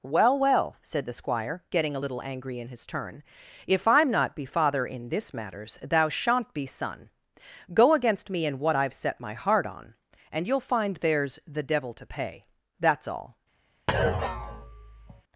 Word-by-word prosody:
"Well, 220 - +4
well!" 275 0 +3
said 150 -4 -3
the 120 - -6
Squire, 120 +8 -3
getting 155 -4 +1
a - - -2
little 135 -3 -4
angry 130 -2 -7
in 120 - -9
his 125 -2 -6
turn. - - -7 0.4
"If 190 +3 +2
I'm 290 +4 +8
not 230 - +1
be 145 -3 -6
father 140 -3 +1
in 120 -2 -9
this 220 - -1
matters, 105 0 -8
thou 160 -1 +4
sha'n't 240 +7 +1
be 145 -3 -4
son. 130 - -5 0.6
Go 245 - +8
against 225 -8 +2
me 170 -4 -1
in 135 -3 -3
what 160 +1 +2
I've 135 -2 +1
set - - -1
my - - -8
heart - - +2
on, - - -12 0.4
and 160 +3 -2
you'll 270 +3 +2
find 220 -8 -1
there's 150 -5 +1
the 150 0 -5
devil 135 -5 -1
to - - -15
pay, - - -8 0.3
that's - - +2
all. - - -9
150 Hz, 170 wpm, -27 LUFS, 130-200 Hz, 0.6 s, I'm